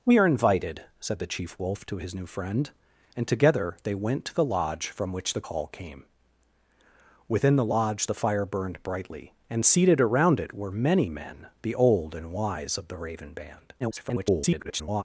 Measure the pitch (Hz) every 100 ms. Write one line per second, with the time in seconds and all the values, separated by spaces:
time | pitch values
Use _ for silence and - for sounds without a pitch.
0 | - 240 190 127 113 92 85 76 - _
1 | - 104 87 - 87 - 92 101 - 95
2 | 90 95 87 - 92 110 147 _ _ _
3 | _ - 120 113 143 131 87 - 107 101
4 | 107 135 - - 143 95 80 78 - -
5 | 95 92 - - - 82 73 - 87 69
6 | - _ _ _ _ _ _ _ _ _
7 | _ _ _ 110 139 139 113 113 110 107
8 | - 107 110 104 98 101 95 87 - 92
9 | 95 76 - _ _ 113 113 180 180 151
10 | 117 123 170 135 80 101 101 101 131 185
11 | 101 73 - 69 - _ 107 113 127 101
12 | 78 80 80 92 107 87 71 - 82 87
13 | 82 82 73 76 76 - _ - 120 -
14 | - 117 117 87 - 170 - - 78 104